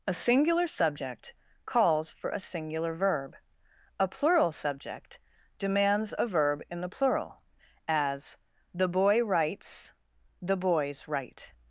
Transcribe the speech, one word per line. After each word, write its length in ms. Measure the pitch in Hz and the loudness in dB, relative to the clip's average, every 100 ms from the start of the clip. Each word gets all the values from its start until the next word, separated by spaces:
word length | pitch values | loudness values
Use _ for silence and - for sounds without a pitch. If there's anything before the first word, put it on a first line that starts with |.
| - | -2
A 80 | |
singular 500 | 180 - 254 302 339 | 0 4 4 4 2
subject 680 | 349 - 165 143 131 120 - - _ _ - | 0 2 0 0 -8 -8 -14 -20 _ _ -2
calls 440 | 247 190 156 160 | 4 4 4 0
for 200 | - - | -4 -6
a 80 | - | -2
singular 560 | - 165 156 160 165 | -2 -2 -4 -2 -2
verb, 400 | 165 196 151 135 - _ _ _ _ _ - | 0 0 0 -4 -14 _ _ _ _ _ -2
a 80 | 190 | -2
plural 440 | - 294 349 175 | 2 2 4 2
subject 680 | 151 151 135 - 110 - - _ _ _ _ | 0 -4 -4 -10 -12 -14 -20 _ _ _ _
demands 560 | 196 196 202 208 214 - | -2 2 2 2 0 -2
a 80 | |
verb 380 | 233 180 147 147 - | 0 2 2 0 -6
in 100 | 175 | -6
the 80 | 180 | -8
plural; 540 | - 269 165 82 - _ _ _ _ - | 0 0 0 -4 -12 _ _ _ _ -2
as, 520 | 156 143 139 - - _ _ _ | 0 0 -2 -6 -8 _ _ _
"The 140 | 175 185 | -2 0
boy 360 | 185 196 220 | 2 4 2
writes," 680 | 226 180 156 185 - - - _ _ _ _ _ | 2 0 0 -2 -4 -4 -4 _ _ _ _ _
"The 160 | 180 190 | -2 0
boys 500 | 185 165 143 139 - | 2 2 0 -6 -4
write." 460 | 147 131 - - _ _ | -6 -6 -14 -16 _ _